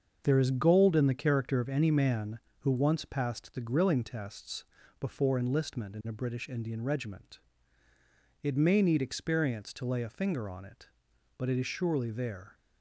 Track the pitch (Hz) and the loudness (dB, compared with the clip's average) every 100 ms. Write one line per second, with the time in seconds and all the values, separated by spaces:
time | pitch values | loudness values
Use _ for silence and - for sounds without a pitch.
0 | _ _ 143 135 131 131 160 180 196 160 | _ _ 2 4 4 4 4 6 6 6
1 | 139 131 151 139 131 131 123 135 160 147 | 4 2 2 0 0 -2 0 2 2 4
2 | 135 117 104 113 _ _ 139 123 147 160 | 2 0 -4 -8 _ _ -2 2 2 0
3 | - - 120 113 - - 113 135 190 135 | -4 -4 -4 -6 -10 -10 -2 0 2 2
4 | 113 117 101 - - - - _ - _ | -2 -8 -10 -12 -14 -14 -14 _ -20 _
5 | 135 - 135 131 123 143 156 123 101 107 | -10 -2 0 2 0 -2 -2 -8 -8 -8
6 | 113 107 127 120 - 120 113 113 120 147 | -10 -6 -6 -6 -8 -6 -6 -4 -2 -4
7 | 117 95 - - _ _ _ _ _ _ | -4 -12 -16 -20 _ _ _ _ _ _
8 | _ _ _ _ 143 135 160 208 185 156 | _ _ _ _ -4 2 4 4 4 2
9 | 127 - - 160 151 113 - - 120 127 | 0 -6 -2 0 0 -2 -10 -8 -4 -2
10 | 113 - 196 147 104 90 95 - - _ | -4 -4 -2 -2 -6 -10 -14 -20 -20 _
11 | _ _ _ - 127 127 127 - 175 151 | _ _ _ -6 -2 -2 -2 -2 0 0
12 | 117 110 123 95 98 _ _ _ | -2 -4 -6 -6 -14 _ _ _